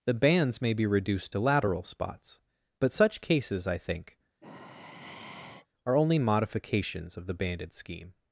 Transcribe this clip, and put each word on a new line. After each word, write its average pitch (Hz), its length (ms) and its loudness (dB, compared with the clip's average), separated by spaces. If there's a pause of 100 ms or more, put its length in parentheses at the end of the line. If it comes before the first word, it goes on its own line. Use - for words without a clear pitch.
The 127 80 2
bands 139 460 4
may 117 120 0
be 110 140 2
reduced 101 440 2
to 98 100 -2
lateral 107 420 2
spots, - 560 -10 (400)
but 131 140 2
such - 300 4
cases, 104 440 0
I 87 120 -2
think, - 400 -8 (1700)
are 127 100 4
only 160 220 6
modifications 107 1000 0
of 90 120 -10
the 95 60 -2
banded 90 380 -4
scheme. 87 420 -14 (180)